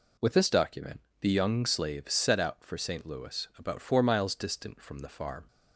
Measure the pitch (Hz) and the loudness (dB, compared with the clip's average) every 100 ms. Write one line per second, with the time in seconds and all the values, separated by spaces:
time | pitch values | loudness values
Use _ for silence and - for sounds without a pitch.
0 | _ _ 113 185 190 95 78 - - - | _ _ 4 4 4 2 2 -4 -12 -14
1 | _ _ 104 95 95 117 123 - 78 71 | _ _ 2 2 2 2 0 0 -2 -4
2 | - - - 104 82 - - 85 - 85 | -2 0 2 2 0 -4 -10 -8 -6 -6
3 | 80 67 64 - - - - - - 127 | -8 -10 -8 -10 -12 -10 -8 -8 2 4
4 | 123 110 98 - 98 - - - - 71 | 4 2 0 -2 -4 -6 -8 -14 -14 -12
5 | 67 - 73 65 - _ _ | -12 -8 -8 -8 -16 _ _